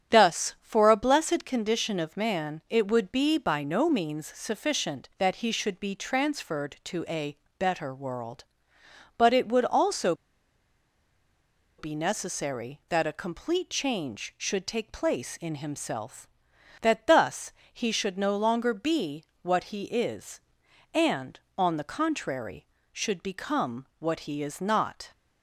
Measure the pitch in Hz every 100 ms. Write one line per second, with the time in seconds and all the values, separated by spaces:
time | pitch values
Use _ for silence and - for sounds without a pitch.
0 | _ 226 180 - - - _ 220 214 220
1 | 247 285 311 339 - 247 208 226 - 190
2 | 160 - 226 180 151 156 _ 226 202 233
3 | 185 262 285 320 - 147 143 180 330 254
4 | 156 151 - - - 214 302 285 175 135
5 | - _ 185 - 233 - 220 185 202 196
6 | - 262 294 294 - 151 143 - - 175
7 | - 165 147 - _ _ 185 180 139 131
8 | 139 123 117 123 - _ _ _ - -
9 | - - 233 254 208 247 233 262 370 -
10 | 190 160 _ _ _ _ _ _ _ _
11 | _ _ _ _ _ _ _ _ 156 151
12 | 165 214 185 - 147 131 120 143 _ 170
13 | 156 - 180 170 - 349 339 - 277 220
14 | 139 196 - _ - 196 180 226 - -
15 | 320 196 123 - 165 147 151 143 - 123
16 | 110 - - _ _ _ - - 226 220
17 | - 320 135 - - _ - - 233 208
18 | 208 185 202 202 220 233 240 208 294 320
19 | 170 147 _ _ 175 180 - 208 196 233
20 | 180 104 - - _ _ _ _ _ 302
21 | 320 151 131 - _ - 180 160 - -
22 | 320 294 - 131 110 147 _ _ _ -
23 | - 185 196 185 - 285 151 117 - _
24 | 156 160 - 147 147 - 185 214 110 -
25 | - _ _ _